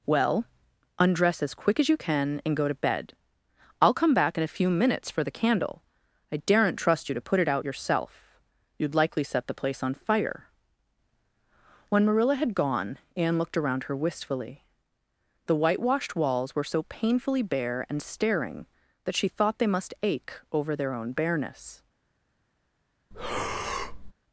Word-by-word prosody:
"Well, - - +3 0.5
undress 175 -3 +4
as 145 - -2
quick 205 +6 0
as 295 - +5
you 315 0 +5
can 145 - -1
and 155 -2 0
go 145 -1 +2
to 145 - -2
bed. - - -2 0.7
I'll - - +8
come 330 -3 +4
back 175 - +3
in 160 - +2
a 160 - -6
few 185 -1 +3
minutes 225 +9 +2
for - - 0
the - - -5
candle. 230 -4 0 0.5
I 150 - -2
daren't 200 +6 +4
trust 165 -4 +1
you 140 - -1
to 120 - -5
put 190 +9 +1
it 175 - +3
out 140 0 0
yourself. 135 -2 -4 0.4
You'd 150 0 -2
likely 155 -1 +3
set 125 -3 -3
the - - -4
place 135 0 -4
on 130 0 0
fire." 215 +9 -1 1.4
When 205 0 +5
Marilla 225 +6 +4
had 260 -7 -1
gone 135 - -1 0.2
Anne 165 -2 +1
looked 165 0 -3
around 130 -5 0
her 140 - -4
wistfully. 135 -4 -5 0.8
The 165 - +4
whitewashed 210 - +1
walls 135 -5 0
were 145 - 0
so 160 +2 -2
painfully 250 +6 0
bare 130 - -2
and 145 0 -3
staring 220 +8 -2 0.4
that - - -3
she 195 - +2
thought 210 +3 0
they 240 - +3
must 185 -2 -1
ache 210 - -2 0.2
over 150 0 -1
their 140 -2 -3
own 120 0 -6
bareness. 155 0 -3
160 Hz, 160 wpm, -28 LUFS, 140-205 Hz, 1.4 s, I'll